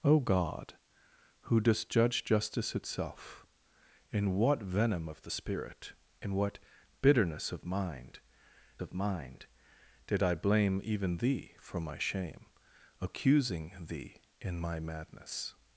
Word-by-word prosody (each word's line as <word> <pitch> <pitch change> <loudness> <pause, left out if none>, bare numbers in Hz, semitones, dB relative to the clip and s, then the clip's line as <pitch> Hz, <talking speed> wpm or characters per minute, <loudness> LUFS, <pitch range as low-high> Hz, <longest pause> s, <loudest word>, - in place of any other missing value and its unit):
O 155 +1 +8
God, 95 - 0 0.6
who 115 -1 +3
dost 110 0 +3
judge 120 +1 +4
justice 105 -1 +1
itself, - - -6 0.7
in 100 -3 +1
what 120 +7 +4
venom 95 -3 +1
of 75 0 -11
the - - -9
spirit, - - -5 0.3
in 100 - -4
what 100 +1 0 0.4
bitterness 115 - +5
of - - -8
mind 90 -9 -4 0.6
of - - -7
mind, 90 -9 -4 0.6
did 100 -2 +1
I 90 -2 +4
blame 100 +1 +3
even 100 -5 -1
Thee 125 +6 0
for - - -7
my 80 -3 -6
shame, 95 -4 -3 0.5
accusing 105 - +2
Thee 85 - -9 0.2
in 90 -3 -4
my 85 -1 -3
madness! 80 0 -7
95 Hz, 125 wpm, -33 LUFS, 85-110 Hz, 0.7 s, O